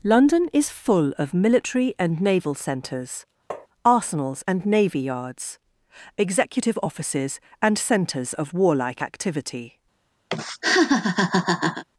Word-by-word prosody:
London 285 +11 +5
is 290 0 +2
full 165 - +1
of 145 -2 -3
military 245 +5 +2
and 165 -3 0
naval 185 -7 +1
centres, 130 -2 -7 0.6
arsenals 160 - +2
and 185 0 -1
navy 205 -7 +3
yards, 125 -1 -7 0.6
executive 225 +4 0
offices 145 -3 -4 0.2
and 215 -1 +3
centres 160 - 0
of 155 -2 -6
warlike 145 -10 +1
activity. 135 - -7
175 Hz, 95 wpm, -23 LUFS, 135-215 Hz, 0.6 s, London